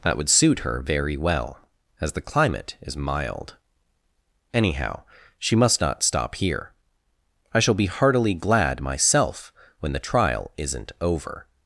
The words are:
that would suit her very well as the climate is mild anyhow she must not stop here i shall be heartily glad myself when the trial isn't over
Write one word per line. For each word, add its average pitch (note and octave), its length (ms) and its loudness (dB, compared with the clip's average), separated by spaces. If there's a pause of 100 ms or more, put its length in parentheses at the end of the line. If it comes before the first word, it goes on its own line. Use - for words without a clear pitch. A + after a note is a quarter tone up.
that D2 140 0
would D2 120 -4
suit D#3 300 4
her B1+ 220 -4
very D2 380 0
well C#2+ 420 0 (400)
as D2+ 140 -4
the - 80 -6
climate A2 600 -2
is - 140 -10
mild C#2 600 -6 (1000)
anyhow C#2+ 480 -2 (360)
she - 180 0
must A#2 240 4
not - 240 -2
stop - 320 -2
here - 360 -4 (840)
i A2+ 60 4
shall A2+ 140 4
be G2 120 4
heartily A#2 480 2
glad E2 480 0
myself C2+ 720 0 (280)
when D2 120 -2
the C#2 60 -2
trial A#1 580 0
isn't C2 440 -8
over E2+ 460 -2 (180)